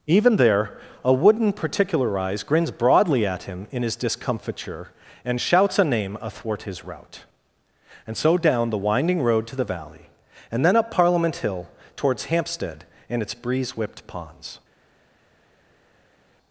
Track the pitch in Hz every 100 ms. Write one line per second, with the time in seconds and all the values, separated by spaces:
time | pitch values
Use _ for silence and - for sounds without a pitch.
0 | - 185 233 202 120 101 107 - - -
1 | 127 131 180 220 214 196 151 - 190 147
2 | 120 98 95 104 - 156 160 - 120 160
3 | 196 131 101 92 - 92 101 127 120 -
4 | 120 - - 113 - - - 82 87 _
5 | - - 123 123 - 175 202 - 170 117
6 | 98 101 113 - 113 104 107 87 90 78
7 | - - - _ _ _ _ _ _ -
8 | - 113 156 175 156 123 117 107 101 113
9 | 165 180 120 113 113 131 110 90 76 80
10 | 85 _ _ - - 117 160 226 - -
11 | 175 175 165 - 107 92 85 - - -
12 | 139 123 - 170 156 - 90 78 - _
13 | _ 123 104 - 120 131 127 - 107 -
14 | - 90 80 76 - - _ _ _ _
15 | _ _ _ _ _ _ _ _ _ _
16 | _ _ _ _ _